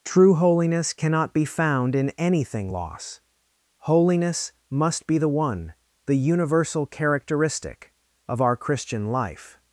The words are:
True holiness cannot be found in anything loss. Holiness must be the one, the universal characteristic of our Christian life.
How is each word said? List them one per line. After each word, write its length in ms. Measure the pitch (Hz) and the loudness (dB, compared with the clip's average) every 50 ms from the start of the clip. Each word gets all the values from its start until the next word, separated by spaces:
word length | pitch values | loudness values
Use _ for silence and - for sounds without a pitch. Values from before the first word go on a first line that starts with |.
| _ | _
True 300 | - - 185 185 196 185 | 2 6 6 8 8 8
holiness 580 | 156 180 175 170 170 170 165 165 170 160 - - | 6 4 4 4 4 2 0 0 -2 -2 -4 -6
cannot 400 | - 160 160 160 160 160 - _ | -2 -2 0 2 0 0 0 _
be 120 | 156 156 | -2 -2
found 500 | 139 - - 165 156 143 131 123 127 127 | 0 -2 -2 0 2 2 2 0 0 0
in 140 | 139 135 135 - | 0 -2 -2 -4
anything 560 | - 165 180 180 160 123 - - 110 98 95 | -2 0 0 0 0 -2 -4 -6 -8 -6 -6
loss. 500 | 92 90 87 80 82 - - - - _ _ _ _ _ _ _ _ _ _ _ _ _ | -6 -8 -8 -10 -12 -14 -16 -16 -18 _ _ _ _ _ _ _ _ _ _ _ _ _
Holiness 760 | - - 156 170 170 180 180 175 170 175 165 - - - _ _ _ _ | -2 2 2 4 4 4 2 2 0 -2 -4 -6 -8 -10 _ _ _ _
must 360 | 131 139 156 170 165 - _ | -2 -2 0 -2 -2 -4 _
be 120 | - 160 156 | -2 0 0
the 100 | 156 151 | 0 0
one, 460 | 143 151 156 139 107 87 82 85 - _ _ _ _ _ _ | 0 0 -2 -2 -4 -6 -8 -12 -16 _ _ _ _ _ _
the 100 | - 139 | -2 0
universal 720 | 135 131 151 170 175 170 143 156 165 160 - - 160 143 | 2 2 2 0 0 0 0 0 0 0 0 -4 -6 -6
characteristic 1040 | - - - 156 147 147 135 _ - 156 147 156 156 - - - - - _ - _ _ _ _ _ _ _ _ | -6 -6 -4 -2 0 0 -2 _ -4 -2 -2 0 -2 -2 -8 -10 -12 -14 _ -20 _ _ _ _ _ _ _ _
of 140 | - 123 117 | -6 -2 0
our 160 | 131 120 123 | 2 0 0
Christian 540 | - - - 147 123 - - 123 107 104 104 | -2 -2 -4 -4 -4 -4 -8 -6 -6 -4 -4
life. 480 | 120 131 120 90 76 - - - - _ _ _ | -2 -4 -4 -6 -8 -14 -20 -20 -20 _ _ _